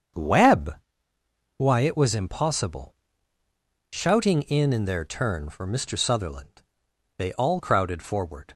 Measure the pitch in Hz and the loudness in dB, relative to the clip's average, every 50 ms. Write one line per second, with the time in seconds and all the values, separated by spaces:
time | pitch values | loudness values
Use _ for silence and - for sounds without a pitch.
0 | _ _ _ 87 78 73 95 151 226 - 233 - 73 76 - - _ _ _ _ | _ _ _ -6 0 2 6 6 8 8 6 4 0 -8 -12 -14 _ _ _ _
1 | _ _ _ _ _ _ _ _ _ _ _ _ 135 135 127 117 127 160 - 151 | _ _ _ _ _ _ _ _ _ _ _ _ 2 2 2 2 2 0 2 2
2 | 143 117 101 107 95 90 - - 151 160 147 - - 90 78 67 67 - _ _ | 0 0 0 -2 -4 -6 -4 -2 -2 -2 0 -2 -4 -6 -6 -10 -16 -16 _ _
3 | _ _ _ _ _ _ _ _ _ _ _ _ _ _ _ _ _ _ - - | _ _ _ _ _ _ _ _ _ _ _ _ _ _ _ _ _ _ -12 -4
4 | - 170 202 233 214 202 180 151 139 - 143 147 147 143 127 110 104 92 92 85 | 0 2 2 4 4 4 2 2 0 0 0 2 2 2 2 0 0 -2 -2 -4
5 | 80 - - - 131 113 92 78 73 76 - - 95 92 107 120 - - - - | -4 -6 -4 -4 -2 -2 -2 -4 -6 -10 -10 -10 -6 -4 -4 -4 -4 -4 -4 -4
6 | - - 123 113 95 80 69 67 67 - _ - _ _ _ _ _ _ _ _ | 0 0 0 -2 -2 -6 -8 -10 -16 -20 _ -20 _ _ _ _ _ _ _ _
7 | _ _ _ - 95 92 - - 123 151 180 180 - - 117 98 95 87 90 82 | _ _ _ -6 -6 -4 -2 -2 0 0 0 -2 0 2 2 2 2 0 -4 -8
8 | - - 104 101 92 78 85 78 - - - | -6 -4 -4 -4 -4 -4 -8 -16 -16 -18 -20